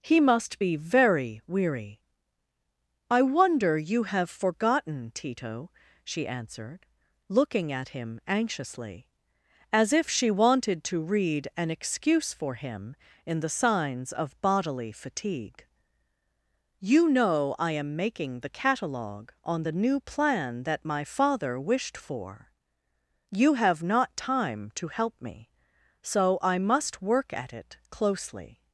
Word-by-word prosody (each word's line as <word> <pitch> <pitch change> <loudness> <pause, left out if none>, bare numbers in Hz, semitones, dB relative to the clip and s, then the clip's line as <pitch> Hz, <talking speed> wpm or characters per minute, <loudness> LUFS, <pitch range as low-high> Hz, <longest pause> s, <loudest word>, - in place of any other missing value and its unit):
He 320 +1 +5
must 245 -6 +4
be 180 -5 0
very 155 - +4
weary. 135 - -3 1.1
"I 245 +1 +6
wonder 275 - +4
you 215 +10 -1
have 180 -5 -1
forgotten, 185 - -1
Tito," 120 +3 -9 0.3
she 155 -3 -4
answered, 125 - -10 0.4
looking 210 - +1
at 130 0 -5
him 115 -4 -10
anxiously, 215 +4 -4 0.6
as 220 +2 +5
if 320 -1 +4
she 240 -4 +3
wanted 220 -5 +3
to 170 -3 -2
read 160 -6 -1
an 170 -1 -2
excuse 310 - 0
for 140 -5 -6
him 120 -2 -10 0.3
in 165 -1 -2
the 160 -1 -3
signs 150 - 0
of 150 -4 -6
bodily 150 - 0
fatigue. 135 - -8 1.1
"You 300 - +5
know 175 - +3
I 170 -1 0
am 150 0 -4
making 165 - -4
the 140 - -10
catalogue 130 - -2
on 165 0 -3
the 160 -1 -3
new 245 +10 +1
plan 235 - -1
that 155 0 -3
my 150 -1 -3
father 265 - 0
wished 245 - -2
for; - - -11 0.8
you 265 +10 +5
have 185 - +3
not 230 +9 +1
time 110 - -2
to 170 - -6
help 225 +4 -3
me, 115 -2 -14 0.5
so 185 -2 +2
I 185 -1 +2
must 240 +5 +1
work 240 +8 0
at - - -7
it - - -15
closely." 200 -4 -4
175 Hz, 130 wpm, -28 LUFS, 140-230 Hz, 1.1 s, I